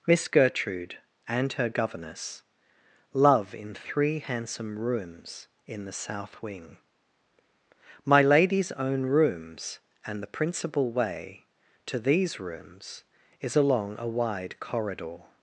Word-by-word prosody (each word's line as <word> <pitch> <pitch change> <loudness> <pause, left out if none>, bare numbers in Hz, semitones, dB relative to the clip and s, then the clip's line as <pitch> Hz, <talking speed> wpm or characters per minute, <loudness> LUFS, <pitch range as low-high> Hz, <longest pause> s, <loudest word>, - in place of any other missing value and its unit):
Miss 170 0 +5
Gertrude 90 -8 +2 0.3
and 125 +3 -1
her 120 -2 0
governess 95 -9 -5 0.7
love 135 -8 +6
in 105 0 -11
three 150 +8 -1
handsome 115 -6 -6
rooms 110 -8 -6 0.2
in 105 -3 -9
the 95 - -11
south 100 0 -8
wing 95 -7 -11 1.3
my 145 0 +9
lady's 175 +7 +5
own 135 0 -2
rooms 90 - 0 0.3
and 105 -1 -7
the - - -8
principal 155 - -2
way 120 -2 -4 0.4
to 125 - -4
these 155 +8 +2
rooms 90 -3 -11 0.4
is - - -5
along 125 -8 +3
a 120 - -5
wide 115 -6 -3
corridor. 100 -8 -5
115 Hz, 115 wpm, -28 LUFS, 100-140 Hz, 1.3 s, my